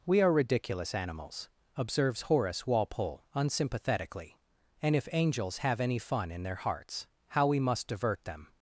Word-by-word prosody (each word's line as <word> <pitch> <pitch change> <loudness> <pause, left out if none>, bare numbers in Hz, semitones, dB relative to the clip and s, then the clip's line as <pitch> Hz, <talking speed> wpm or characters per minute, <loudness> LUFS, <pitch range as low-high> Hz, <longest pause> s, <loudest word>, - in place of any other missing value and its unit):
"We 190 +3 +6
are 185 -2 +8
ridiculous 125 - +1
animals," 80 -5 -6 0.3
observes 130 -1 +1
Horace 120 - +2
Walpole 115 -5 0
unsympathetically, 140 -3 -1 0.4
"and 150 0 +4
if 140 - 0
angels 155 - +1
have 130 -3 0
any 125 -1 +1
fun 105 -6 -3
in 85 +1 -8
their 95 0 -4
hearts, - - -4 0.2
how 145 -1 +4
we 145 0 +3
must 125 -4 +1
divert - - -2
them." - - -11
125 Hz, 150 wpm, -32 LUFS, 95-145 Hz, 0.4 s, are